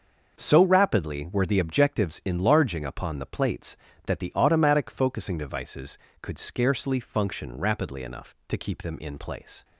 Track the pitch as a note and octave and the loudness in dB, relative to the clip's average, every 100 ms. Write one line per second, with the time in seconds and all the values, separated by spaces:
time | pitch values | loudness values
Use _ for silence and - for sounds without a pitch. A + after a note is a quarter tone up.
0 | _ _ _ - - D3+ F#3 F#3 G3 G#2 | _ _ _ -10 4 6 8 6 4 2
1 | D#2 C#2+ D#2+ G2+ F2+ G2+ E2 C3+ C#3+ - | 0 -6 -2 0 2 2 2 2 2 2
2 | E2+ - F#2+ F2 G2 D3+ C3 F2 D2 - | -2 -2 -4 0 4 4 4 0 -4 -4
3 | F2 D2 C2+ - C3+ D2 - - - - | -4 -4 -8 -2 -2 -2 -8 -12 -16 -12
4 | - F2+ F2 F#2+ C3+ D#3+ D3 D3 - - | -4 -2 -2 2 4 4 4 2 0 -2
5 | C3 - - E2+ C#2+ C#2 C2+ C#2 C2+ - | -2 0 -4 -4 -4 -6 -8 -10 -10 -14
6 | _ _ - D#2 - - B2 C3+ C#3 C3 | _ _ -10 -8 -6 0 0 0 -2 -2
7 | - A2 G2 - C#2 B1 G2 G#2 D#2 C2+ | -2 -2 -2 -4 -10 -2 -2 -2 -4 -6
8 | B1 A#1 - _ _ - - F2+ E2+ D#2 | -8 -10 -14 _ _ -6 -4 -6 -6 -6
9 | D2+ C#2+ - C#2+ - - _ | -8 -8 -8 -8 -8 -10 _